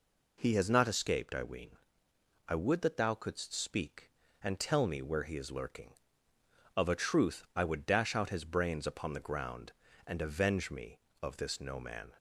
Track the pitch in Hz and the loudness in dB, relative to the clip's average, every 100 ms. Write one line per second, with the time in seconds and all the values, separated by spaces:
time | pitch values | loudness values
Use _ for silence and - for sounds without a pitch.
0 | _ _ _ _ 123 107 95 123 117 - | _ _ _ _ 2 4 6 6 6 2
1 | - 76 60 65 60 62 60 - _ _ | 0 0 0 -6 -6 -10 -14 -20 _ _
2 | _ _ _ _ - 82 101 175 165 - | _ _ _ _ -4 0 2 2 2 2
3 | 113 110 - - - - - 110 76 - | 0 0 -4 -6 -8 -6 -2 -2 -4 -10
4 | - _ _ _ 101 95 - 147 113 71 | -20 _ _ _ -4 -4 2 2 2 0
5 | 67 78 73 76 67 67 65 - 53 - | -2 -2 -2 -6 -6 -8 -8 -10 -18 -20
6 | _ _ _ _ _ _ _ - 87 87 | _ _ _ _ _ _ _ 0 2 2
7 | - 170 92 - - 90 85 78 73 104 | 4 4 4 0 -6 0 0 0 4 2
8 | 113 113 101 90 80 87 87 78 73 - | 4 0 -2 -4 0 0 2 0 -4 -4
9 | 82 71 - 73 64 60 - _ _ - | -6 -6 -4 -4 -4 -8 -14 _ _ -20
10 | - 87 78 76 98 95 - 67 57 - | -8 -4 -4 2 2 2 -2 -8 -10 -16
11 | _ _ 69 67 82 - 69 67 62 57 | _ _ -8 -6 -6 -6 -6 -8 -8 -10
12 | 57 - | -12 -16